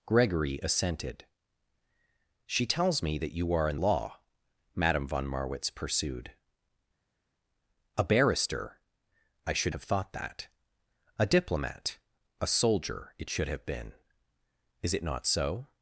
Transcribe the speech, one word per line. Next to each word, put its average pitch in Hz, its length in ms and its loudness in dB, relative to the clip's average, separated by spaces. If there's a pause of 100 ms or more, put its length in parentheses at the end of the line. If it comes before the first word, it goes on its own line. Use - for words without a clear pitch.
Gregory 87 580 4
assented. 82 600 -2 (1200)
"She - 200 -2
tells 170 360 0
me 78 160 0
that 76 160 -4
you 85 200 0
are 78 160 2
in 73 80 -2
law," 78 440 0 (540)
Madame 80 320 2
von 69 200 -2
Marwitz 67 420 -4
pursued; - 640 -6 (1600)
"a - 60 2
barrister. 95 760 2 (680)
I - 80 -2
should - 200 0
have - 120 -6
thought 95 300 -2
that. - 340 -10 (720)
A 107 80 4
diplomat; - 760 0 (420)
a 92 60 0
soldier, - 720 0
it - 120 -8
should 76 180 -2
have 71 180 -6
been. 58 280 -6 (880)
Is 87 120 0
it 92 100 -2
not 71 220 -2
so?" 82 420 -2 (160)